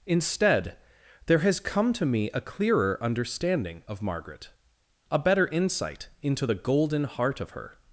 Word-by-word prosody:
"Instead, 175 +3 +2 0.5
there 165 0 +6
has 190 +1 +3
come 205 +4 +1
to 210 -8 -2
me 110 -6 0
a - - -2
clearer 200 - +1
understanding 120 - -2
of 105 0 -10
Margaret, 85 -6 -8 0.6
a 155 - +3
better 185 +3 +4
insight 180 +3 -2
into 140 -1 -1
the 115 -5 +1
golden 145 - +1
heart 130 0 -2
of - - -8
her. - - -13
150 Hz, 150 wpm, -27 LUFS, 120-185 Hz, 0.6 s, there